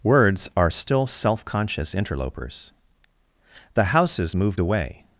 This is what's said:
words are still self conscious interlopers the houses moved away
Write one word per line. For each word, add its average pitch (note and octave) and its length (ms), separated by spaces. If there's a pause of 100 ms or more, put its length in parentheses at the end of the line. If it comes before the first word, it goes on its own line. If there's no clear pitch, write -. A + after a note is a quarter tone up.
words G#2+ 540
are F2 140
still C3+ 360
self A2+ 380
conscious G#2 500
interlopers C2 800 (1000)
the G#2 120
houses C#3+ 480
moved F#2+ 280
away F2 480 (140)